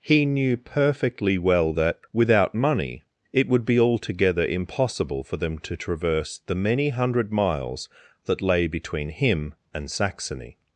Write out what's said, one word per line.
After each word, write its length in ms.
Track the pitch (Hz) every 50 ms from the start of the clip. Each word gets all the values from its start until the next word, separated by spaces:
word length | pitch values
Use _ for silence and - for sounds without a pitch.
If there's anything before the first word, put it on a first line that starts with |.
He 240 | _ - 156 151 147
knew 320 | 143 139 139 135 131 123
perfectly 800 | 120 _ - - 147 143 147 135 - - 123 - - 104 95 98
well 360 | 90 85 92 90 87 82 80
that, 280 | 80 82 80 82 - _ - _
without 420 | - 113 117 110 113 104 92 -
money, 500 | - 110 131 151 147 104 71 64 62 65 _ _ _ _ _ _
it 160 | - 127 131 -
would 160 | 127 123 110
be 140 | 120 120 120
altogether 640 | 117 120 120 113 - - 95 87 95 92 87 85 82
impossible 800 | - 82 90 90 - - - 131 123 - - 87 67 71 67
for 140 | 67 - -
them 220 | 78 85 80 80 78
to 160 | - - 87
traverse 640 | 78 - - 87 80 87 82 80 78 78 - - - _
the 80 | - 90
many 360 | 90 98 104 120 135 143 147
hundred 420 | 123 123 123 127 120 120 113 104
miles 560 | 107 104 101 92 80 71 65 62 65 - - - _ - - _ _ _ _
that 160 | - 92 -
lay 240 | 101 92 90 90 87
between 420 | 82 80 82 - - - 78 73 76
him 460 | 78 - 139 123 95 78 76 76 - _ _ _
and 180 | - 78 73 69
Saxony. 680 | - - 101 95 - - - - 73 64 60 60 - _ _ _ _